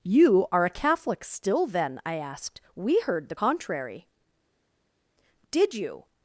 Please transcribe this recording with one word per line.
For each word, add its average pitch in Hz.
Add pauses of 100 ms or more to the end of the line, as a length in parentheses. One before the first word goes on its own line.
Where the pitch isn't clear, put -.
"You 208
are 175
a 180
Catholic 294
still 294
then?" 160
I 165
asked. 143 (120)
"We 277
heard 160
the 160
contrary." 160 (1400)
"Did 370
you? 156 (200)